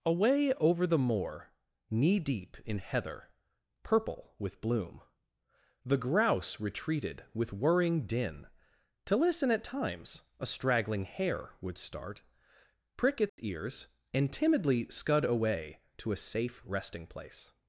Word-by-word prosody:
Away 240 +12 +4
over 175 +1 +3
the 170 -1 +4
moor, 120 -8 -2 0.4
knee 155 - +4
deep 135 - -4
in 105 -2 -4
heather, 95 - -5 0.5
purple 220 0 0
with 100 -2 -6
bloom, 110 -6 -2 0.8
the 135 +2 +2
grouse 185 - +2
retreated 125 +9 -4
with 115 -1 -2
whirring 165 - +2
din; 100 - -3 0.6
to 200 - +2
listen 315 -5 +4
at 220 -1 +2
times 270 +3 -5 0.2
a - - -4
straggling 110 -6 +2
hare 180 - -3
would - - -7
start, - - -5 0.7
prick 265 +1 +2
its 205 - -1
ears, 90 -7 -6 0.3
and 135 +1 +2
timidly 155 - +3
scud 150 0 +3
away 110 -10 -1 0.2
to - - -3
a - - -4
safe 120 +2 +1
resting 95 -4 -5
place. - - -13
135 Hz, 130 wpm, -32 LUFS, -, 0.8 s, Away